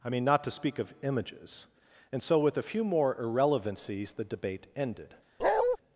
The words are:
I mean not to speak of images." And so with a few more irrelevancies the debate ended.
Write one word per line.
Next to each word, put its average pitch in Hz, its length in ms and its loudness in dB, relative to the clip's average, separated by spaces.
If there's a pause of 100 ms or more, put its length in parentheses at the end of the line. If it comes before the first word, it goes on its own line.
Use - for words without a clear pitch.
I 123 60 -6
mean 123 140 0
not 143 220 4
to 120 60 -4
speak - 280 -4
of 107 140 -6 (100)
images." - 640 -6 (460)
And 131 80 -4
so 165 160 4
with 147 200 4
a 127 60 -2
few 220 200 -2
more 156 340 2
irrelevancies 113 960 0
the 110 120 -6
debate 95 500 -6
ended. 117 400 -6 (800)